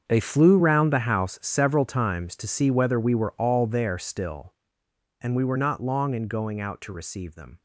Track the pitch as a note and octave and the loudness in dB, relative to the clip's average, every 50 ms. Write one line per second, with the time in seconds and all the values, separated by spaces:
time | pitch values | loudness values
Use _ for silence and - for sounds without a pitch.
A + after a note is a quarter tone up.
0 | _ - A#2 A2+ - - - C#3 D#3 F3+ G3 F#3+ F3 D#3+ D3+ D3+ D#3 D#3 C#3+ B2+ | _ 2 0 0 0 0 4 6 8 8 8 8 6 4 4 4 4 2 2 0
1 | A2 A#2+ A2+ G2 F#2+ F#2+ - - - - - - C#3 C#3+ C#3+ D3+ B2+ - - B2+ | 0 0 0 0 -2 -4 -6 -10 -10 -4 0 2 2 2 4 2 0 0 0 -2
2 | A#2 G#2 F2+ F2 F2 F2 - - - G#2 - - C#3+ C#3 B2+ B2+ B2+ B2 B2+ A#2 | 0 0 -2 -4 -6 -8 -10 -10 -10 -8 -2 0 0 2 4 2 2 2 0 0
3 | A2+ A#2+ A#2+ A2+ A2 G2+ _ - A#2 A#2+ B2 B2 A#2+ A2 A2+ A#2+ A#2 G#2 F2+ F2+ | 2 0 0 0 0 -4 _ -4 -2 0 0 0 0 0 0 -2 -2 -2 -4 -6
4 | - - - - F#2+ E2+ D2+ C#2+ - F#2 _ _ _ _ _ _ _ _ _ _ | -8 -8 -6 -6 -6 -6 -6 -10 -14 -18 _ _ _ _ _ _ _ _ _ _
5 | _ _ _ _ - A#2+ B2 B2+ C3 B2+ C3 C3 C#3 D3 C#3 - A#2+ B2+ C3 C#3 | _ _ _ _ -6 -2 -2 0 0 0 0 0 0 -2 -2 -4 -4 -4 -2 -2
6 | C#3 C#3 B2+ A2+ A2+ G#2 A2+ A2 A2 G#2+ G#2 G#2 G2+ G2+ F#2+ - - - F#2+ E2+ | -2 -2 -2 -4 -4 -4 -4 -4 -4 -4 -4 -6 -6 -8 -8 -10 -12 -12 -12 -10
7 | - - - G2+ F2+ E2 D#2 F2 D2 B1+ B1+ - | -12 -10 -10 -10 -10 -10 -12 -16 -20 -20 -20 -20